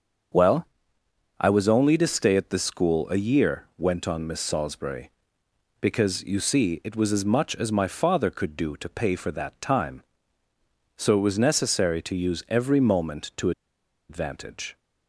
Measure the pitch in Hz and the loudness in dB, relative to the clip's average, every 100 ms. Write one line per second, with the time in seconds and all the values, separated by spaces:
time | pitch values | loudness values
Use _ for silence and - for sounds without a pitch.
0 | _ _ _ 175 92 143 - _ _ _ | _ _ _ 4 4 4 -4 _ _ _
1 | _ _ _ _ 98 104 98 113 143 160 | _ _ _ _ 2 4 4 4 4 2
2 | 170 - 113 95 - 95 - - 87 80 | 0 2 2 2 0 -4 -4 0 2 2
3 | - 98 104 143 92 69 - - 90 87 | 0 -2 0 2 2 -2 -12 -4 -2 -2
4 | 92 80 80 80 - 80 76 - 71 64 | -4 -6 -6 -6 -4 -4 -4 -6 -8 -8
5 | 62 _ _ _ _ _ _ _ 107 - | -12 _ _ _ _ _ _ _ -2 2
6 | 101 92 - 98 - 143 98 82 110 110 | 0 0 -4 -4 0 0 0 -2 -8 -2
7 | 107 104 101 120 165 - 110 104 95 - | 0 0 0 0 -2 -6 -2 0 -2 0
8 | 165 180 101 - 85 76 78 73 - - | 0 2 -2 -4 -8 -4 -6 -6 -12 -4
9 | 110 90 92 78 71 _ - 135 76 65 | -2 -2 -6 -6 -10 _ -2 -2 -2 -10
10 | _ _ _ _ _ _ _ _ _ - | _ _ _ _ _ _ _ _ _ -4
11 | - 104 101 98 131 156 - - 90 82 | 2 4 4 2 2 2 -2 0 0 0
12 | - 92 90 82 - 117 127 143 123 92 | -4 -2 -2 -2 -2 -2 2 2 4 2
13 | 80 76 - - 95 85 _ _ _ _ | 0 -8 -12 -4 -2 -2 _ _ _ _
14 | - - 76 67 - - - - _ _ | -16 -8 -8 -8 -14 -12 -14 -14 _ _